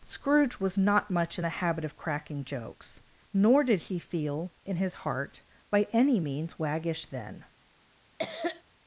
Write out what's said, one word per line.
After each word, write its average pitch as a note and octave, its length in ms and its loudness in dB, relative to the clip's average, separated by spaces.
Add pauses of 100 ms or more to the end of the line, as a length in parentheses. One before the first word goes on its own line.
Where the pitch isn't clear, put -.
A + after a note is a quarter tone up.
Scrooge C#4+ 560 2
was F#3+ 200 0
not F#3+ 340 2
much F3 280 0
in E3 60 -2
the E3 60 -2
habit D#3+ 360 -2
of D3+ 120 -8
cracking D3 480 -4
jokes, - 560 -10 (320)
nor A#3 320 6
did A3+ 180 4
he F#3 160 -6
feel, D#3 540 -4 (140)
in F#3+ 100 -2
his F#3 200 -2
heart, C#3 440 -6 (300)
by G#3 220 4
any B3 280 4
means D3+ 400 -4
waggish D#3+ 460 -2
then. G#2 400 -12 (1400)